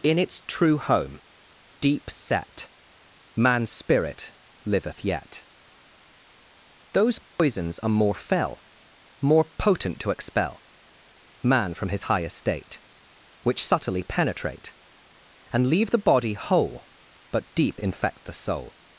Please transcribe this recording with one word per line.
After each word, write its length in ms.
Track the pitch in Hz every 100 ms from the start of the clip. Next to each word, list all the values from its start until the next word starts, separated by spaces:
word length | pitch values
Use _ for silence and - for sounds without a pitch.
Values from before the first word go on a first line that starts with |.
In 140 | 147 165
its 240 | 180 - -
true 320 | - 165 151
home, 420 | - 110 69 73 - - - - - -
deep 300 | 143 147 -
set, 600 | - - 98 - - - - - - - - -
Man's 360 | - 123 120 117
spirit 640 | - - 127 78 - - - - -
liveth 400 | 107 98 80 -
yet. 400 | 101 80 - - - - - - - - - - - - - - - - -
Those 260 | 190 233 233
poisons 580 | - - 156 98 85 82
are 100 | 110
more 260 | 107 104
fell, 480 | 101 - 185 87 - - - - - - -
More 240 | 139 156
potent 540 | 156 - 208 185 92 -
to 100 | 104
expel 540 | 90 - - 87 - - - - - - - - -
Man 320 | 123 131 95
from 140 | 85 95
his 140 | 98
high 220 | - 101
estate, 560 | 82 - - 76 - - - - - - - -
Which 220 | 120 123
subtly 380 | - 170 - 92
penetrate, 720 | - - 147 - 80 65 - - - - - - - - -
And 140 | 120 127
leave 240 | 170 220
the 80 | 226
body 360 | 170 131 117
whole, 540 | 104 - 180 120 120 - - - - -
But 240 | 113 -
deep 280 | - 123 -
infect 480 | 101 - 90 -
the 80 | -
soul. 420 | - - 82 60 - -